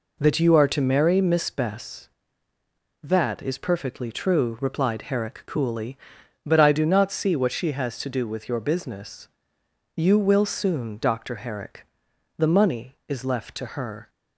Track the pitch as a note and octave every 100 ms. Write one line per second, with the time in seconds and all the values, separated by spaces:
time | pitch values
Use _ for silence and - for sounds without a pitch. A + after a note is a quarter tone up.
0 | _ _ D3 D3 E3+ D#3+ C#3+ - C3 C3+
1 | D#3+ F#3+ F#3 E3+ - - A#2+ G#2 - -
2 | - _ _ _ _ _ _ _ _ _
3 | C#3 F3+ B2 G2+ A#2 B2+ - F3 C3 -
4 | A#2+ - F#3+ F3 A#2+ A#2 C3 C3 C3 A2
5 | - C3 A2+ - - D#3+ C3 A2+ A2+ C3+
6 | - - _ _ C#3+ D#3 D3+ D3 D#3 F#3+
7 | G3 - G3 D3+ B2 - D#3+ C3+ B2 -
8 | C3+ B2+ A2+ A2 - A#2 A#2 F3 C#3 G2+
9 | A2 - - _ _ _ _ _ _ -
10 | E3+ G#3 G3 G3+ G#3 - F#3+ D#3+ A2+ G#2+
11 | C3+ A2+ - A2+ B2 G#2 G2 - _ _
12 | _ _ _ - D#3 F3+ G#3 A#2+ B2 _
13 | _ C3+ C3 B2+ - - B2 - A#2+ G#2+
14 | - _ _